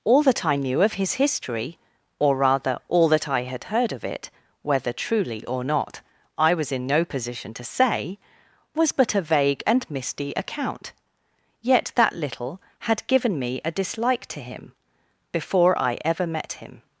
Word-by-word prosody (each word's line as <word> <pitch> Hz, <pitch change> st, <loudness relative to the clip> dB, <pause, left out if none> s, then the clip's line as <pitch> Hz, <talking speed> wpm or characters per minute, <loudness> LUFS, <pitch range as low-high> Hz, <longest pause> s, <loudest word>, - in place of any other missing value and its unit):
All 260 Hz, +7 st, +6 dB
that 265 Hz, -, +3 dB
I 145 Hz, -3 st, +3 dB
knew 135 Hz, -2 st, 0 dB
of 215 Hz, +2 st, +4 dB
his 195 Hz, -1 st, 0 dB
history 150 Hz, -, -1 dB, 0.4 s
or 145 Hz, -2 st, +4 dB
rather, 135 Hz, -1 st, +2 dB
all 170 Hz, -1 st, +5 dB
that 155 Hz, -1 st, +3 dB
I 130 Hz, -3 st, 0 dB
had 125 Hz, 0 st, -8 dB
heard 235 Hz, +2 st, +1 dB
of 125 Hz, -, -8 dB
it, -, -, -6 dB, 0.3 s
whether 135 Hz, -4 st, 0 dB
truly 145 Hz, -, -2 dB
or 125 Hz, +1 st, -3 dB
not, 150 Hz, +3 st, -2 dB, 0.4 s
I 160 Hz, +2 st, +5 dB
was 155 Hz, -6 st, -2 dB
in 130 Hz, -1 st, -2 dB
no 145 Hz, +5 st, +3 dB
position 120 Hz, -7 st, -6 dB
to 120 Hz, -, -9 dB
say 205 Hz, -, 0 dB, 0.6 s
was 320 Hz, -1 st, +4 dB
but 255 Hz, -5 st, +2 dB
a 200 Hz, -, +3 dB
vague 145 Hz, -4 st, +2 dB
and 245 Hz, +1 st, +2 dB
misty 140 Hz, 0 st, -4 dB
account; 290 Hz, -, -5 dB, 0.7 s
yet 250 Hz, +1 st, +3 dB
that 235 Hz, -2 st, +5 dB
little 145 Hz, +1 st, -6 dB, 0.2 s
had 225 Hz, -1 st, -1 dB
given 245 Hz, -, +2 dB
me 125 Hz, 0 st, -3 dB
a 165 Hz, -, 0 dB
dislike 230 Hz, +7 st, -1 dB
to -, -, -8 dB
him -, -, -12 dB, 0.6 s
before 180 Hz, -1 st, +3 dB
I 120 Hz, -1 st, 0 dB
ever 165 Hz, +2 st, +1 dB
met 160 Hz, -1 st, -4 dB
him. -, -, -16 dB
155 Hz, 175 wpm, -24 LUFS, 130-220 Hz, 0.7 s, All